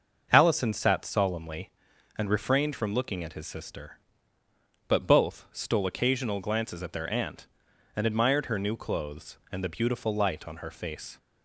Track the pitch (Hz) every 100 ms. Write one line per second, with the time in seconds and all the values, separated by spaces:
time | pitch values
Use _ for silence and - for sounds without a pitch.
0 | _ _ _ 127 170 - 113 107 107 95
1 | - 113 95 87 80 80 95 _ _ _
2 | _ - 104 104 - 135 151 139 104 110
3 | 127 92 82 - - - - - 73 -
4 | _ _ _ _ _ _ _ _ _ 101
5 | 92 143 87 - - - - 110 95 -
6 | 127 127 123 101 95 110 113 87 90 82
7 | 80 117 90 - - _ _ _ _ -
8 | 110 110 123 143 - 104 101 110 - 90
9 | 76 76 - - _ 95 92 - 117 117
10 | 110 104 101 82 - 80 82 - 85 78
11 | - - _ _